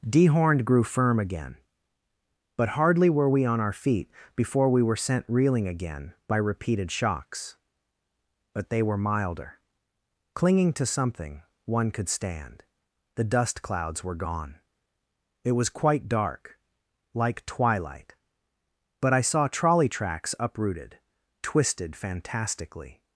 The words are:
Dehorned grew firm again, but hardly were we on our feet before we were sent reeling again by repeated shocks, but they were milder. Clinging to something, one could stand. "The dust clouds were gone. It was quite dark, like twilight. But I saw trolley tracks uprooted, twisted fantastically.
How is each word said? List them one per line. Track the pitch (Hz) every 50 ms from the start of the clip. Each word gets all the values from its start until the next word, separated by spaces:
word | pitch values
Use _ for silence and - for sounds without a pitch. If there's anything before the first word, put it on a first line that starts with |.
| -
Dehorned | 113 110 156 180 165 147 165 160 160 151 135 117
grew | 113 127 123 113
firm | - - 127 127 123 117 110
again, | 104 90 92 80 71 65 62 - _ _ _ _ _ _ _ _ _ _ _ _ _ _ _ _ _ _ _
but | - 117 110
hardly | - 147 156 170 175 170 180
were | 175 156 147 143 139
we | 135 139 131
on | 120 117 113
our | 107 104 95
feet | - - 143 120 95 - _ _ - - - _
before | - 117 - - 139 135
we | 135 127 123
were | 120 113 110
sent | - - - 131 123 -
reeling | - 117 123 135 139 131 117 104
again | 92 87 85 87 82 76 71 71 87 - _ _
by | - 110
repeated | 107 104 104 101 _ - 117 117 98 95 85
shocks, | - - 123 110 90 67 64 _ - - - - - _ _ _ _ _ _ _ _ _ _ _ _ _ _ _ _ _ _ _
but | _ 104 98 _
they | 113 113
were | 110 107 104
milder. | 101 101 104 104 104 101 90 85 - 69 - - _ _ _ _ _ _ _ _ _ _ _ _ _ _ _ _
Clinging | - 170 180 190 190 185 175 139
to | - 135
something, | - - 143 131 123 - - 82 73 73 76 - _ _ _ _
one | - 113 117 113 113
could | - - 98 -
stand. | - - - 95 85 78 71 58 55 - - _ _ _ _ _ _ _ _ _ _
"The | - 113
dust | 104 123 123 120 - - -
clouds | - - 104 87 82 80 82 - -
were | 92 90
gone. | 82 90 82 85 80 78 69 71 _ _ _ _ _ _ _ _ _ _ _ _ _ _ _ _ _ _
It | 123
was | 120 123 120 -
quite | _ - - 151 151 143 - 104
dark, | 117 110 104 82 64 - _ - - _ _ _ _ _ _ _ _ _ _ _ _
like | 117 117 120 117 - _
twilight. | - - - 123 117 110 98 85 71 69 69 - - - _ _ _ _ _ _ _ _ _ _ _ _ _ _ _ _ _
But | - 131 131
I | 131
saw | 123 - - 156 143
trolley | 135 - - - 165 170 175 151 117
tracks | - - 107 90 82 82 - - - -
uprooted, | 117 123 _ 110 107 101 92 80 64 58 - _ _ _ _ _ _ _ _ _ -
twisted | - - 156 139 - - - 117 82 80
fantastically. | - - 98 90 90 - - - 113 110 107 - - 82 - - 85 71 62 - _ _ _ _